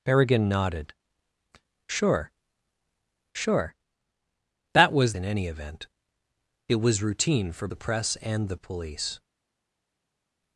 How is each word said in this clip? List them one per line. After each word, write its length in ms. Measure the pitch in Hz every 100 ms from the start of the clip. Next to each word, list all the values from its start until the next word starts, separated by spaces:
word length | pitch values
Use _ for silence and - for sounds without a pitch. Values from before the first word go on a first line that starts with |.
Harrigan 440 | - 131 127 120 104
nodded. 440 | 98 95 82 78 - _ _ _ _ _ - _ _ -
"Sure 440 | - 208 98 76 _ _ _ _ _ _ _ _ _ _
sure. 420 | - - 185 85 _ _ _ _ _ _ _ _ _ _
That 180 | 151 175
was 220 | 151 123
in 100 | 92
any 220 | 95 104 90
event. 400 | 78 76 80 - _ _ _ _ _ _ _ -
It 80 | 117
was 260 | 117 104
routine 480 | 107 101 - 135 92
for 160 | 82 98
the 80 | -
press 400 | - 113 110 -
and 300 | 113 107 104
the 100 | 90
police. 640 | - 90 80 76 - - _ _ _ _ _ _ _ _ _ _ _ _ _